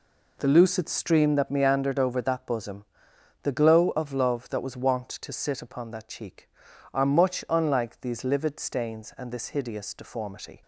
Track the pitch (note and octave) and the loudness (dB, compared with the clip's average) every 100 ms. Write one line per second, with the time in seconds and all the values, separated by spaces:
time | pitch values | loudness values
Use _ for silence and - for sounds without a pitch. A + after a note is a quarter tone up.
0 | _ _ _ _ C#3 D3+ F#3 - D#3+ - | _ _ _ _ 4 6 6 2 -4 -8
1 | - D#3+ D3+ C#3+ C3+ C#3+ C#3 C#3 C#3 C3+ | 2 2 4 2 0 0 2 2 0 0
2 | C3 B2 A#2+ B2+ - A2+ G#2 G2 - _ | 0 0 -2 -4 -2 -4 -4 -12 -14 _
3 | _ _ _ _ D3 B2+ D#3 E3 F3 - | _ _ _ _ -4 4 6 6 4 -2
4 | C#3+ C3+ B2+ A#2+ - C3 C3+ B2+ C3 B2+ | -4 0 0 0 -4 -4 -4 -2 0 0
5 | B2 - - - - C3+ B2 - A#2 A2 | -4 -12 -12 -8 -6 -6 -8 -10 -10 -10
6 | - - G2+ - _ _ - - - - | -12 -12 -12 -14 _ _ -20 -20 -8 -2
7 | C#3 D3 F3+ - - E3 D#3+ C3+ A#2 - | 2 4 4 2 0 0 2 0 -2 -6
8 | B2+ A#2 B2+ C#3 D3+ C#3+ - C3+ A#2 A2 | -6 -4 -2 0 -2 -4 -6 -4 -4 -8
9 | A2 - B2 A#2+ - D3 B2 G#2+ - - | -12 -12 -8 -8 -4 -4 -4 -8 -10 -14
10 | - A#2+ G#2 F#2+ - - | -10 -8 -8 -10 -16 -16